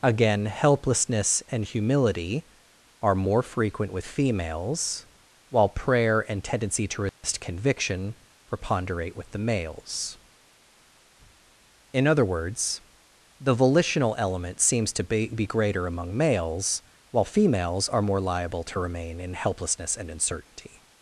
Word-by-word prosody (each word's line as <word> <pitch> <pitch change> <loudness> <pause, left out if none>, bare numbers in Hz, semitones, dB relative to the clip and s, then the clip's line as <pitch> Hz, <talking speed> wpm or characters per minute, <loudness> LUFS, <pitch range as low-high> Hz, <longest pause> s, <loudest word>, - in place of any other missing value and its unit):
Again, 110 -4 +4
helplessness 125 -3 +3
and 120 -5 -2
humility 110 -4 0 0.6
are 100 -1 +4
more 100 +6 +2
frequent 105 -5 -2
with 90 -1 -7
females, 110 - -2 0.4
while - - +5
prayer 115 -4 +2
and 100 -3 -4
tendency 110 -1 -1
to 105 - -5
resist 100 -1 -3
conviction 100 0 -2 0.3
preponderate 90 -2 -4
with - - -13
the 105 - -7
males. 105 -8 -3 1.8
In 130 +2 +3
other 150 -5 +6
words, 90 +3 -2 0.6
the 135 -1 +3
volitional 130 -2 +4
element 90 -2 -3
seems 115 -5 +5
to - - -1
be 110 0 0
be 110 -2 -3
greater 100 -5 0
among 85 +3 -6
males, 95 - +1 0.3
while - - +3
females 95 - +2
are - - +2
more 100 -1 +1
liable 90 -2 -3
to 95 - -6
remain 85 -1 -6
in 90 0 -9
helplessness - - -1
and - - -11
uncertainty. - - -4
105 Hz, 125 wpm, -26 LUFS, 90-120 Hz, 1.8 s, other